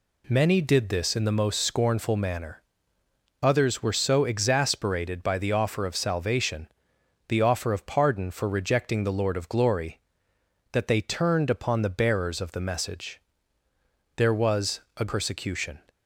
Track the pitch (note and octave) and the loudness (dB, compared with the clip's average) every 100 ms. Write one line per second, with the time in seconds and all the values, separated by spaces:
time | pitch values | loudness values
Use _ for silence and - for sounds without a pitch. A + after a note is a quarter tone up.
0 | _ _ - B2 D#3+ F#3+ D3 C#3 G#2 F#2 | _ _ 0 2 4 4 4 2 4 -2
1 | - A#2 G#2+ G#2+ G#2+ - - - A#2 A2+ | 0 0 0 2 0 0 -2 0 2 0
2 | - G#2+ F#2+ F2 E2 - _ _ _ _ | 0 0 -2 -4 -8 -14 _ _ _ _
3 | _ _ _ _ C3 C#3+ C3+ - A#2 - | _ _ _ _ 2 4 2 0 -2 -2
4 | - C#3 B2+ G#2 G#2 C3 C3+ - G#2 F2+ | 2 2 2 0 2 2 0 -2 -2 -2
5 | F2 F2 G2 F#2+ G2 G#2 G#2+ - F#2+ - | -4 -4 -2 -2 0 0 0 -2 -4 -4
6 | G#2 F2 F#2 B2 - D#2 D#2+ _ _ _ | -4 -2 0 0 -2 -6 -14 _ _ _
7 | _ _ - A2+ A2 B2 A#2+ G2+ - - | _ _ -2 2 4 2 0 -4 -2 2
8 | D3 G2+ F#2 - G#2+ G2 F#2+ A#2+ - A2 | 2 2 -6 -4 -2 -2 0 -2 0 -2
9 | G2+ G2 G2 F2+ E2+ A2+ B2 F#2+ D#2+ - | 0 0 -2 -2 -2 2 2 0 -4 -12
10 | _ _ _ _ _ _ _ B2 - A2 | _ _ _ _ _ _ _ -4 2 0
11 | - - E3+ E3 C#3 A#2 - A2+ G2+ F2+ | 0 -2 2 2 2 0 0 0 0 0
12 | A#2 G#2 F2 E2 F2 F#2+ F#2 F2 - F2 | 2 2 -2 -4 -8 -6 -6 -4 -6 -10
13 | - - _ _ _ _ _ _ _ _ | -14 -16 _ _ _ _ _ _ _ _
14 | _ - A#2 A2 A2+ G#2 G2 - _ - | _ 2 2 4 2 2 -2 -6 _ -8
15 | A2 G#2+ - G2 G2+ F2+ - D2+ _ _ | -4 -2 -4 -6 -6 -6 -8 -12 _ _